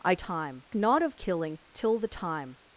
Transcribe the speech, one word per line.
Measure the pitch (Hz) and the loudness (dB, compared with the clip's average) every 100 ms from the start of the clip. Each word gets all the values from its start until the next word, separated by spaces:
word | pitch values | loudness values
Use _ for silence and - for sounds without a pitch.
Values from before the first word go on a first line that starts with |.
"I | 180 | 4
time | 180 - 170 151 131 - | 2 0 -4 -4 -8 -6
not | 220 214 285 | 0 4 4
of | 330 - | 2 -2
killing | - 170 160 156 - | -2 -2 -2 -6 -12
till | - 220 226 | -2 0 2
the | 214 | -2
time. | - 180 156 131 127 - | -4 -4 -4 -6 -14 -20